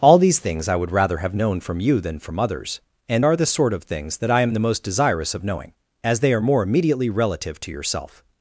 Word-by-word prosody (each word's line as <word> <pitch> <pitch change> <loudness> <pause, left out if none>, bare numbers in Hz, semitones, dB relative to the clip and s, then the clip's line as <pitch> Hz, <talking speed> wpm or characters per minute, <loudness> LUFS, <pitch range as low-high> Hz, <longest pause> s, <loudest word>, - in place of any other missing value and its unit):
All 150 +5 +11
these 180 -2 +5
things 80 -1 -4
I 90 - +1
would 90 0 -3
rather 95 -2 +2
have 95 +4 -5
known 105 -3 0
from 85 0 -7
you 130 +3 +2
than 80 -3 -7
from - - -10
others; - - -3 0.3
and 115 +2 +1
are 155 +3 +5
the 160 -1 +1
sort 120 - +2
of 95 - -6
things 80 0 -6
that 115 +1 -1
I 120 - +5
am 120 -2 +2
the 110 +1 0
most 115 - -1
desirous 100 - +1
of - - -9
knowing, - - -6 0.3
as 115 0 +1
they 135 0 +3
are 110 - +2
more 130 -2 +2
immediately 140 - +1
relative 105 -6 -3
to - - -9
yourself. - - -6
110 Hz, 250 wpm, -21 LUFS, 90-130 Hz, 0.3 s, All